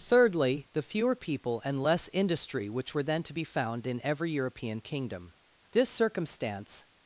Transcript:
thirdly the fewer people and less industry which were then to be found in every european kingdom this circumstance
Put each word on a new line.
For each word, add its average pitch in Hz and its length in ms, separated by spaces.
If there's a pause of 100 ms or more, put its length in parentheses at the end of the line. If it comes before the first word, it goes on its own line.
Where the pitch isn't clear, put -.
thirdly 170 720
the 156 80
fewer 233 340
people 123 480
and 139 160
less 156 320
industry 160 580
which 123 260
were 147 80
then 156 180
to 156 120
be 160 100
found 120 420
in 123 180
every 151 280
european 127 500
kingdom 95 540 (380)
this 240 180
circumstance 143 920 (200)